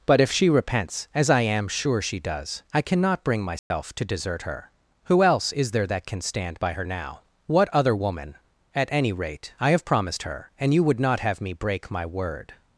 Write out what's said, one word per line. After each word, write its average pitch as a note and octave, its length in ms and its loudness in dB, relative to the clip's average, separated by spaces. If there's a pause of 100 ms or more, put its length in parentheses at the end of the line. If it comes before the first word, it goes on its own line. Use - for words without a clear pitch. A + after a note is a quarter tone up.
But C3+ 160 8
if C3+ 100 4
she F#3+ 180 4
repents, B2 640 0
as D3 160 2
I C3 120 6
am G#2+ 260 0
sure A#2 340 -2
she - 180 -6
does, D2+ 440 -8 (100)
I D3+ 80 2
cannot F#3 420 0
bring A2+ 200 0
myself E2+ 500 -6
to - 120 -4
desert F2 380 -6
her. - 280 -10 (340)
Who F3+ 180 4
else F3 280 2
is C3 200 -2
there G#2+ 160 0
that F#2+ 200 -4
can F#2+ 140 -6
stand F2 380 -6
by F2 140 -2
her F#2+ 120 -6
now; F2 360 -8 (240)
what F3+ 260 2
other B2+ 240 2
woman? F2+ 420 -4 (380)
At C3+ 200 0
any C#3 180 2
rate F2 480 -6
I C#3 120 2
have E3+ 120 2
promised G2 400 0
her, - 340 -10
and C3+ 160 2
you E3+ 120 4
would B2+ 160 2
not B2+ 180 0
have G#2+ 220 -2
me F#2+ 100 -4
break G2 400 -4
my F2 140 -4
word." E2+ 480 -6 (240)